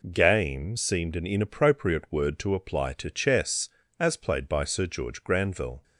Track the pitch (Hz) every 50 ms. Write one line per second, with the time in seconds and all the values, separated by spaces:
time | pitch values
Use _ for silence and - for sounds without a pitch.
0 | - 90 85 - 123 92 104 110 92 71 67 67 71 92 117 120 - - 104 87
1 | 85 82 82 87 82 92 101 98 107 - - - 147 151 147 - - 98 82 76
2 | - _ - 73 73 73 76 - - 98 98 92 - - - 73 67 65 65 -
3 | - 85 - - - 139 131 104 - - - - - - _ _ _ _ _ _
4 | 165 170 - - - - 80 67 67 - 78 73 71 - - - 95 85 - -
5 | 64 60 - - _ - 92 92 98 98 90 - 67 62 62 57 _ _ _